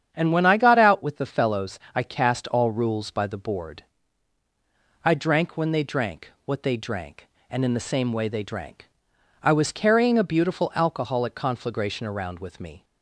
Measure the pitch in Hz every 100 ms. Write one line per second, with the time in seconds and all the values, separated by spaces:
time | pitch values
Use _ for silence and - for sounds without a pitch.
0 | _ - 165 165 180 214 240 233 214 196
1 | 147 - 139 - 113 101 95 - - 127
2 | 123 - 123 120 - 123 120 110 117 110
3 | 104 - 101 101 110 98 80 76 _ _
4 | _ _ _ _ _ _ _ _ _ _
5 | 160 156 160 151 170 - 160 160 147 143
6 | 110 78 - _ - 139 139 120 117 101
7 | 76 - _ _ _ 127 127 120 - 139
8 | 123 113 110 110 101 104 73 - - _
9 | _ _ _ _ - 151 151 - 214 226
10 | 240 233 185 165 170 - 170 - 165 -
11 | 123 123 120 - 135 123 120 113 104 -
12 | 110 101 90 87 92 - 87 76 _ _